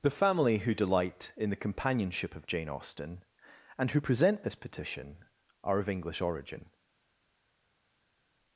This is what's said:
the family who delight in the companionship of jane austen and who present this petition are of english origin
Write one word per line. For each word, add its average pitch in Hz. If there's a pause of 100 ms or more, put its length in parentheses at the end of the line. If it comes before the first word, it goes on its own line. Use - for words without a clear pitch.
the 147
family 160
who 113
delight 92
in 107
the 98
companionship 101
of -
jane 82
austen 76 (540)
and 131
who 147
present 147
this -
petition 73 (380)
are 98
of 101
english 87
origin 85 (1900)